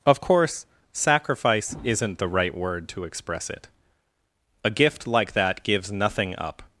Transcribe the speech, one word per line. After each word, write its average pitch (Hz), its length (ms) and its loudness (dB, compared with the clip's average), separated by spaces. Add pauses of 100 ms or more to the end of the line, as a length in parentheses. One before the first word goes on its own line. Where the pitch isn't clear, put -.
Of 139 140 6
course, - 460 2 (280)
'sacrifice' 127 880 0
isn't 110 340 -2
the 98 100 -2
right 90 280 0
word 87 340 -6
to 95 140 -10
express - 460 -10
it. - 200 -12 (920)
A 110 60 0
gift 143 380 0
like 117 260 0
that 95 300 0
gives 101 280 0
nothing 101 460 -2
up..." - 260 -10 (160)